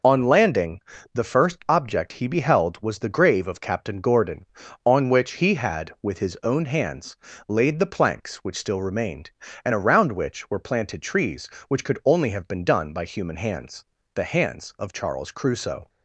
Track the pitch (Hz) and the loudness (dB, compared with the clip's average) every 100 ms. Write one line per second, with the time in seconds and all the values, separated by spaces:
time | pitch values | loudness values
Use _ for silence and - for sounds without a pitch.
0 | 127 135 123 165 220 104 85 85 _ - | 6 4 6 6 4 2 -2 -6 _ -20
1 | - 120 113 131 175 175 - 165 123 95 | -8 -4 2 4 2 0 0 0 2 -4
2 | 82 - 123 165 135 123 85 - 110 104 | -4 -6 -2 -2 4 4 4 -2 -6 -4
3 | 113 98 175 101 92 87 - 92 - 98 | -4 2 4 4 -2 -8 -6 -6 -6 -4
4 | 120 120 90 78 - - - - 120 135 | 2 2 2 -6 -14 -20 -20 -2 4 4
5 | 131 127 123 - 180 175 117 80 82 - | 6 4 2 0 0 2 -2 -4 -8 -6
6 | 101 95 95 - 110 143 147 151 92 69 | -6 -2 -4 -2 -2 0 0 -2 -2 -6
7 | - - - - - 107 135 156 190 - | -14 -20 -20 -18 -2 2 2 2 -4 2
8 | 131 - - - 95 90 - 95 95 101 | 2 2 -12 -10 -10 -8 -4 -2 -2 -2
9 | 110 71 73 _ - - - 110 98 185 | -4 -6 -14 _ -20 -8 -2 0 4 4
10 | 175 92 71 - - 98 - 120 107 90 | 4 -2 -4 -6 -6 -6 -2 -4 -4 -8
11 | - 202 123 65 - - - 139 - 135 | -4 -2 -2 -6 -14 -20 -4 -4 -2 0
12 | - 180 131 98 85 92 85 113 76 82 | 4 4 2 -2 -6 -4 2 0 0 -8
13 | 85 - 85 80 110 80 62 - _ _ | -8 -6 -6 -4 -4 -6 -10 -20 _ _
14 | _ - 87 170 113 80 - - 98 - | _ -6 -2 0 -2 -6 -18 -10 -10 -6
15 | 87 67 71 - 139 120 95 73 - _ | -6 -6 -8 -4 -2 -2 -4 -8 -12 _